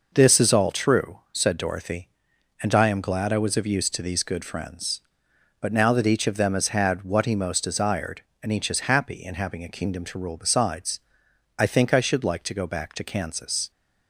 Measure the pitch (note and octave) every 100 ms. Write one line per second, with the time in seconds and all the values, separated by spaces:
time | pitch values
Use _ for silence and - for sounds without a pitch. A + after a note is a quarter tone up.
0 | _ - C3 - A2+ A2+ F#2+ - - A#2+
1 | - - _ - G#2+ E2+ E2+ E2 - F2
2 | - _ _ _ _ _ G#2+ G#2+ A2 G2
3 | F#2 F#2 G#2 G#2+ G#2+ A2 G#2 G2 - -
4 | F2 F2 - F2+ - E2 D#2+ E2+ - -
5 | _ _ _ _ _ _ G#2 A2 A2 B2
6 | A2 A2 - G#2 G2+ G2 - G#2 G2 F2+
7 | F#2+ G#2 A2+ G#2 F#2 E2+ - E2+ G#2 F2+
8 | D2 E2+ _ _ A2 G#2 - G#2 - C#3
9 | C#3 E2+ F2+ F#2 F#2+ E2+ E2+ - G2 F2+
10 | F2 F#2 F2+ E2 - B2+ G#2+ E2 - -
11 | _ _ _ _ _ - A2 - B2 C3
12 | - C#3 G#2+ E2+ - G2 F2+ E2+ D#2 -
13 | - G#2 E2 - - - - _ _ _